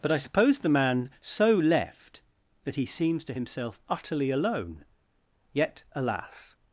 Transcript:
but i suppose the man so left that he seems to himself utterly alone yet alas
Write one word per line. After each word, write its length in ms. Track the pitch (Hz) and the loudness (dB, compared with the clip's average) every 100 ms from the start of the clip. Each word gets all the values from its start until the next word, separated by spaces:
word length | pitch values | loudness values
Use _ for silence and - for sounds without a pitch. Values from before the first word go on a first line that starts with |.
but 100 | 151 | 0
i 60 | 156 | 0
suppose 420 | - - 254 277 | 0 2 4 4
the 100 | 165 | 2
man 420 | 143 131 127 123 _ | 4 4 2 -2 _
so 320 | - - 214 | -12 2 4
left 680 | 214 156 160 87 - - - _ _ _ _ | 4 4 2 0 -10 -20 -20 _ _ _ _
that 120 | - | -6
he 100 | 139 | -4
seems 380 | 120 - 165 165 | -4 -2 -2 -2
to 80 | 160 | -4
himself 500 | 131 120 - 117 - - | -8 -6 -6 -8 -10 -6
utterly 420 | 165 - 151 135 | -6 -4 -2 0
alone 540 | 135 202 185 87 78 - _ _ _ _ _ _ | 0 0 -2 -6 -10 -18 _ _ _ _ _ _
yet 300 | 139 156 - - | -2 -2 -4 -10
alas 640 | 143 127 95 - - - _ _ | -4 -2 -4 -8 -18 -20 _ _